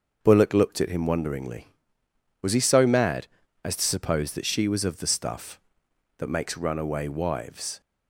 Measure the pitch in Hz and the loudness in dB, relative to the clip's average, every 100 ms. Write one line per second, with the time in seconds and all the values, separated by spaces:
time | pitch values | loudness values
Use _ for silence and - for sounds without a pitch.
0 | _ _ - 104 104 101 98 - - 90 | _ _ 6 8 6 4 2 0 -4 -2
1 | 82 85 76 69 65 58 - _ _ _ | 0 0 -2 -6 -8 -12 -16 _ _ _
2 | _ _ _ _ 98 120 - 131 131 123 | _ _ _ _ -2 0 4 4 6 4
3 | 107 65 - _ _ _ - - - 95 | 2 -2 -8 _ _ _ -8 -4 -2 -2
4 | - 80 76 - - - 104 101 98 78 | 0 -2 -2 -6 -4 -2 0 0 -2 -4
5 | 73 - - 60 - - _ _ _ _ | -4 -4 -4 -8 -14 -20 _ _ _ _
6 | _ _ 65 82 - - 82 78 76 73 | _ _ -4 -4 -6 -6 -4 -4 -4 -4
7 | 73 73 87 67 60 - - - _ _ | -6 -4 -4 -4 -10 -12 -12 -14 _ _